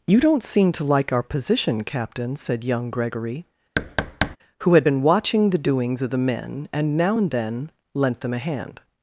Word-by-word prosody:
"You 200 +7 +7
don't 310 -3 +4
seem 195 -3 +4
to 165 -1 -3
like 140 -2 +2
our 120 - +3
position, 130 - -1
captain," 120 +1 -5
said 120 -5 -4
young 120 -1 -2
Gregory, 120 +5 -5 1.2
who 180 - +4
had 160 -2 +8
been 140 -3 +2
watching 210 +6 +4
the 180 -2 +1
doings 130 -2 0
of 130 -3 -2
the 130 0 0
men 130 +4 -4
and 150 0 -1
now 185 +7 +2
and 200 -7 +1
then 120 +5 -4 0.2
lent 130 -4 0
them 125 -1 -4
a - - -3
hand. 145 -3 -6
140 Hz, 185 wpm, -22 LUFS, 120-170 Hz, 1.2 s, had